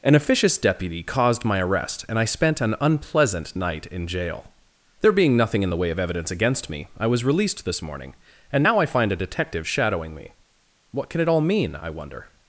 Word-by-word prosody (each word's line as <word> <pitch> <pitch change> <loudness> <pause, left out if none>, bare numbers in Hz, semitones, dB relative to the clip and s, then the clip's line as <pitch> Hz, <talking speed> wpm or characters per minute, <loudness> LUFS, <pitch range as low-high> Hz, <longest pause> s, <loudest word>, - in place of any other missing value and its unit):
An 140 +2 +7
officious 200 - +4
deputy 85 -3 -2
caused 120 +2 +1
my 100 -4 +1
arrest 95 +2 -2
and 115 - -3
I 115 - +2
spent 155 +8 +1
an 110 -4 0
unpleasant 145 - +1
night 90 -4 -5
in 90 -1 -9
jail. 90 -1 -6 0.5
There 215 - +7
being 175 - +4
nothing 110 -3 +2
in 90 - -2
the 85 - -2
way 90 0 -1
of 80 - -4
evidence 85 -2 -3
against 115 +6 -1
me 75 -2 -9
I 110 - -3
was 120 +1 +1
released 190 +9 +1
this 90 -2 -2
morning, 70 -4 -12 0.4
and - - +2
now - - +5
I - - +3
find - - +1
a - - -2
detective 80 -1 -5
shadowing 80 -1 -1
me. 80 - -17 0.6
What - - -6
can 170 - -2
it 165 - +1
all 160 -1 +4
mean, 190 - 0
I 80 +2 -10
wonder? 75 -3 -14
105 Hz, 210 wpm, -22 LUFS, -, 0.6 s, An